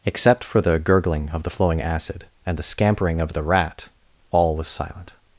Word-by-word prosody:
Except - - +5
for - - +1
the 80 -2 +1
gurgling 80 -3 0
of 80 -1 -6
the 90 - -5
flowing 85 -2 -1
acid 80 -1 -4 0.2
and 90 - -4
the 75 - -8
scampering 100 -5 +2
of 80 0 -4
the 75 - -5
rat 90 +1 -1 0.4
all 85 -2 +2
was 80 +1 -6
silent. 90 +1 -3
85 Hz, 190 wpm, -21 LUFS, 80-90 Hz, 0.4 s, Except